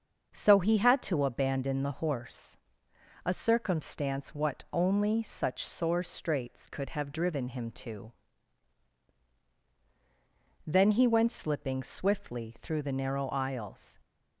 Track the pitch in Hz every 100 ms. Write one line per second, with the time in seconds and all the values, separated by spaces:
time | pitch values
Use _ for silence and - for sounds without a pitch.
0 | _ _ _ - - 202 185 214 233 262
1 | - 151 139 127 135 135 135 135 139 139
2 | 160 127 113 - - - _ _ _ _
3 | - - - 190 - 233 - 160 - -
4 | 139 135 - 147 151 - - 160 180 202
5 | 208 220 220 - 135 - - - 165 175
6 | 180 - - 147 120 - - - 135 151
7 | 143 160 175 156 123 120 117 - 120 107
8 | 113 _ _ _ _ _ _ _ _ _
9 | _ _ _ _ _ _ _ _ _ _
10 | _ _ _ _ _ _ 156 175 202 208
11 | 247 226 226 - 151 147 135 131 - -
12 | 196 208 - 123 113 - - 156 139 135
13 | 135 139 135 135 135 127 104 - - -
14 | _ _ _ _